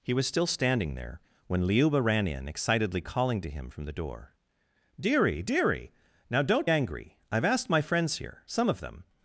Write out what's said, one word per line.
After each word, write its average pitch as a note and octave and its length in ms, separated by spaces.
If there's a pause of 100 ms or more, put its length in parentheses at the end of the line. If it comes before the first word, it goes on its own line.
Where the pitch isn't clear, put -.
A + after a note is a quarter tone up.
He B2 100
was C3 140
still E3+ 200
standing A#2+ 480
there B1 260 (260)
when F2+ 160
Liuba C3 400
ran A2 240
in, C#2 200
excitedly F#2+ 540
calling B2+ 400
to D#2 80
him C#2 200
from D2 160
the D2 80
door. D2 420 (640)
»Dearie, D#3 440
dearie, C#3+ 500 (360)
now B2+ 140
don't A3 280
angry. F#2 480 (140)
I've A2+ 120
asked A#3+ 260
my D#3 120
friends E3+ 360
here, - 280
some A#3 240
of - 120
them. B1 240 (180)